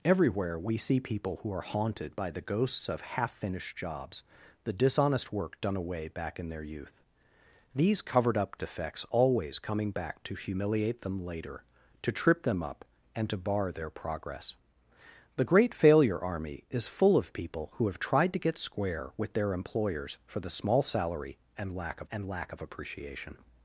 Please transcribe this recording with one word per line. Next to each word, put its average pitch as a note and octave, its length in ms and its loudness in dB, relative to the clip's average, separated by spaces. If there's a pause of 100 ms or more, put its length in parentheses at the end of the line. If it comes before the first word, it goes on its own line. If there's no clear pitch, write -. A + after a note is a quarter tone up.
Everywhere G2+ 540 4
we A2 200 0
see C3 220 4
people G#2 440 -4
who G#2 100 -2
are F2 140 -4
haunted G#2+ 480 -2
by F#2+ 160 -4
the E2 100 -6
ghosts A#2+ 480 0
of D#2+ 120 -4
half - 300 -2
finished F#2 460 -6
jobs, D2+ 460 -8 (400)
the A2 100 -4
dishonest C3+ 580 4
work F#2+ 300 -6
done G2 140 0
away E2+ 320 -4
back D#2+ 320 -6
in F2 80 -6
their D#2+ 160 -6
youth. D2+ 400 -12 (720)
These F#3 260 4
covered A#2+ 340 2
up G2 220 -2
defects - 540 -8
always A#2 480 2
coming G#2+ 320 -4
back F2 320 -8
to - 100 -8
humiliate G#2+ 680 -2
them F#2+ 220 -6
later, D#2+ 380 -8 (400)
to - 80 0
trip E3 320 2
them G#2 180 0
up, D2 260 -8 (280)
and A2 160 -2
to G#2 80 -2
bar G2 320 0
their D#2+ 200 -8
progress. - 680 -8 (800)
The C3 80 2
great A3 320 6
failure D3+ 440 8
army D#2 520 -4
is B2 160 -2
full F#3+ 280 4
of G#2+ 160 2
people E2 400 -6
who A2+ 160 0
have F#2 120 -4
tried D#3+ 320 2
to F#3 80 -4
get D#3+ 180 -2
square E2 600 -2
with G#2+ 160 -4
their G#2 180 0
employers F2+ 640 -4 (100)
for - 140 -6
the E2+ 100 -8
small A#2 340 4
salary E2+ 540 -2 (200)
and F#2+ 180 -6
lack E2+ 240 -6
of - 120 -12
and G2+ 180 -6
lack F2+ 220 -6
of - 100 -12
appreciation. - 800 -10 (260)